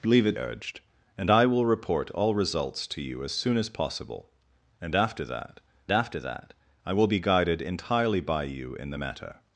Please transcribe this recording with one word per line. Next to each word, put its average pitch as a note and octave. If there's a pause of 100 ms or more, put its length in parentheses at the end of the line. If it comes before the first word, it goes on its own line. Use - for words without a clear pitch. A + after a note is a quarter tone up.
Leave A#2
it G#2+
urged, A#1 (360)
"and G2
I A#2
will B2
report F2+
all G#2
results E2
to -
you B1+
as C#2+
soon A#2+
as A2
possible, - (520)
and E2
after G2+
that A#1 (300)
after G#2+
that B1 (320)
I F2+
will G#2+
be G2+
guided F2
entirely G#2
by D2+
you C2
in C#2
the C#2+
matter." - (200)